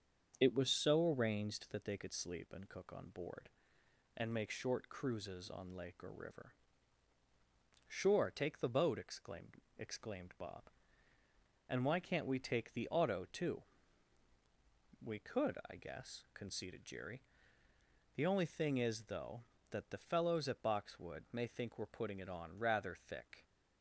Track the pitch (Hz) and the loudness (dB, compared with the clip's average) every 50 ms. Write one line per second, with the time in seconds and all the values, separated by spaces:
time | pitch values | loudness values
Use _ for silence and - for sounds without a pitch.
0 | _ _ _ _ _ _ - - 135 127 110 131 131 - - - - 151 147 160 | _ _ _ _ _ _ 4 6 6 8 8 6 2 4 2 2 6 6 6 6
1 | 170 170 151 127 117 110 107 104 104 104 107 - - - - 104 - - 101 98 | 6 4 4 4 4 4 4 2 0 -2 -4 -6 -8 -6 -8 -6 -2 -4 -4 -4
2 | - 95 - - - 87 87 82 87 _ - 92 95 - - 92 90 - - 92 | -4 -6 -6 -6 -4 -4 -6 -6 -6 _ -12 -12 -12 -10 -10 -12 -10 -8 -10 -10
3 | 87 85 - 90 87 - - - - - _ _ _ _ _ _ _ _ _ _ | -10 -10 -8 -8 -6 -6 -8 -10 -12 -18 _ _ _ _ _ _ _ _ _ _
4 | _ _ _ - 117 113 117 113 107 - - - - 127 127 113 - _ - - | _ _ _ -4 -2 0 0 0 0 -2 -4 -2 0 2 0 0 -2 _ -10 -2
5 | - 135 117 107 101 104 92 90 90 - - 98 92 90 90 90 87 87 90 - | 0 0 0 0 -4 -6 -8 -8 -8 -8 -8 -8 -8 -8 -6 -6 -8 -8 -8 -10
6 | - 98 104 - - - - - - - - _ _ _ _ _ _ _ _ _ | -12 -12 -10 -8 -10 -10 -10 -12 -16 -16 -18 _ _ _ _ _ _ _ _ _
7 | _ _ _ _ _ _ _ _ _ _ _ _ _ _ - - _ - - - | _ _ _ _ _ _ _ _ _ _ _ _ _ _ -20 -20 _ -10 -6 2
8 | - 190 208 190 120 92 - - 143 160 - - - 131 117 135 170 160 113 98 | 4 6 8 8 6 4 2 0 0 0 2 0 -2 4 4 6 6 6 4 0
9 | 92 - - - _ - 98 87 90 92 - - _ _ _ - 110 - - - | -4 -8 -12 -12 _ -10 -10 -10 -10 -14 -18 -20 _ _ _ -10 -8 -8 -8 -8
10 | - 113 101 92 90 90 - _ 90 78 - - - - _ _ _ _ - _ | -6 -6 -6 -6 -8 -12 -8 _ -8 -8 -8 -12 -16 -18 _ _ _ _ -20 _
11 | _ _ _ _ _ _ _ _ _ _ _ _ _ - - 127 123 139 160 180 | _ _ _ _ _ _ _ _ _ _ _ _ _ -2 0 2 4 4 2 2
12 | 180 - 185 156 - - 135 127 - - 131 117 - - - 120 107 - - 165 | 2 0 0 0 2 2 0 0 2 2 0 0 0 -2 -4 -4 -2 2 4 4
13 | 170 123 98 90 90 - - - 175 160 110 - - _ _ _ _ _ _ _ | 6 6 4 0 -2 -6 -4 -2 0 0 -2 -2 -6 _ _ _ _ _ _ _
14 | _ _ _ _ _ _ - _ _ _ _ _ _ - _ _ _ _ - - | _ _ _ _ _ _ -20 _ _ _ _ _ _ -20 _ _ _ _ -20 -12
15 | - 120 107 104 _ - - 254 403 339 98 - - - - 92 - - 67 - | -6 -6 -6 -6 _ -2 0 2 2 2 0 -4 -10 -12 -14 -12 -10 -8 -8 -8
16 | 131 - - - - _ _ - 110 95 - - 95 90 - - - - - 57 | -10 -12 -14 -14 -16 _ _ -10 -8 -6 -6 -6 -6 -8 -10 -12 -12 -10 -10 -8
17 | 62 85 113 135 _ _ _ - - - - - _ - _ _ _ _ _ _ | -8 -8 -10 -12 _ _ _ -20 -20 -20 -20 -20 _ -20 _ _ _ _ _ _
18 | _ _ _ - 143 180 196 196 175 147 - - 160 151 139 127 120 117 110 113 | _ _ _ 2 4 4 4 4 2 0 2 2 2 4 4 4 4 2 2 0
19 | 110 - 101 82 67 60 85 120 113 _ _ _ _ _ - 104 - _ - - | -4 -6 -6 -4 -4 -6 -8 -10 -12 _ _ _ _ _ -6 -6 -4 _ -10 -10
20 | - - 175 170 170 170 170 160 143 135 123 _ - 113 107 104 - - - - | -4 0 0 2 4 4 2 2 0 -2 -4 _ 2 2 2 2 0 -6 -14 -10
21 | 87 85 78 80 90 - - 120 120 113 - - 123 113 - - 107 - - - | -10 -8 -8 -10 -10 -6 -4 -2 -2 -2 -2 -4 -4 -4 -4 -6 -8 -8 -4 -4
22 | 117 101 98 95 92 95 90 85 82 82 85 98 113 113 110 104 98 92 82 - | -4 -4 -4 -6 -6 -8 -6 -8 -8 -10 -6 0 4 4 4 4 2 -2 -8 -8
23 | - - - 65 57 _ - - - _ _ _ _ _ _ _ | -8 -8 -8 -8 -8 _ -20 -20 -20 _ _ _ _ _ _ _